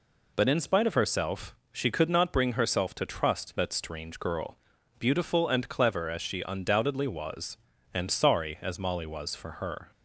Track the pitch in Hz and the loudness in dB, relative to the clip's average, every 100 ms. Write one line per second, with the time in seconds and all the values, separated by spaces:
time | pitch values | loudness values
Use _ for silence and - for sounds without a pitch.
0 | _ _ _ - 107 156 - 190 226 135 | _ _ _ 2 4 2 2 2 4 2
1 | 107 - 80 95 - - _ - 123 - | 2 0 0 -2 -8 -18 _ -2 -2 2
2 | 165 175 175 131 127 117 113 110 95 - | 4 4 4 2 2 2 0 2 0 -2
3 | 98 - 139 - - - 90 - - 80 | -6 0 2 2 -4 -2 -2 -2 -6 -8
4 | 80 - 90 82 - - _ _ _ _ | -8 -4 -2 -2 -4 -10 _ _ _ _
5 | 117 147 175 170 170 123 - - 120 87 | 0 0 2 0 2 0 -2 2 2 2
6 | 82 85 - 92 - 98 90 104 123 135 | -4 -4 -6 -6 -4 -4 2 2 2 -2
7 | 139 82 78 - - - _ _ _ 90 | -4 -4 -6 -8 -10 -14 _ _ _ -4
8 | 90 - 151 98 80 76 98 87 92 90 | -2 4 6 4 0 -6 -6 -4 -2 -2
9 | 80 78 73 - 85 - 92 - - _ | -4 -6 -8 -8 -12 -6 -6 -6 -12 _